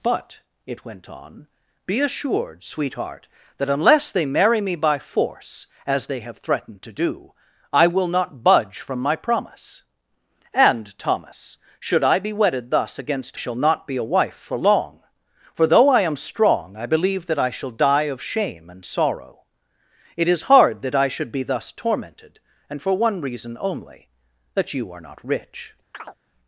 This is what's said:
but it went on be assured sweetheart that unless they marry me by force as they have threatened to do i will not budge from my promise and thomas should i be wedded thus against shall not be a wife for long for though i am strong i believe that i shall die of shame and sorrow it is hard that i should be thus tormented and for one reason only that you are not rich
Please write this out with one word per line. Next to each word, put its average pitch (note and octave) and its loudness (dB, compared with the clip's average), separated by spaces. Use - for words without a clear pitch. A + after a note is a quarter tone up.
but - -2
it B2 -8
went G2+ -14
on D#2 -16
be G#3 -2
assured D3+ -2
sweetheart A#2+ -6
that C#3 -2
unless E3+ 4
they E3+ 0
marry F#3 2
me G3 -4
by D3+ 0
force - -4
as C#3 -2
they C3 -6
have A2+ -14
threatened A2+ -4
to A2+ -10
do G#2 -4
i D3 6
will F3 2
not F3 -2
budge A#2+ 4
from C3 -6
my C#3 -2
promise - -6
and B2 4
thomas - -4
should D#3+ 0
i C#3+ 4
be G3+ -4
wedded C#3 0
thus C3+ 0
against C3+ -6
shall A#2+ -6
not D3+ 0
be C3 -4
a A#2+ -2
wife C3 0
for - -6
long C3+ 0
for D#3+ 2
though A#3 6
i B3+ 4
am E3 0
strong G#2 0
i A2+ -6
believe E3 0
that D3+ -2
i B2+ 0
shall B2+ -6
die C#3 2
of C#3+ -6
shame F#2 -6
and F2+ -12
sorrow F2 -2
it E3+ 2
is F3 2
hard C3+ 6
that C3 -4
i C#3 2
should B2+ -4
be C3 -2
thus B2 -4
tormented G#2 -6
and D3 -8
for F#3+ 0
one G#3 0
reason A#2+ -6
only G#2+ -6
that - -2
you A2 -4
are F2 -14
not D2+ -18
rich - -6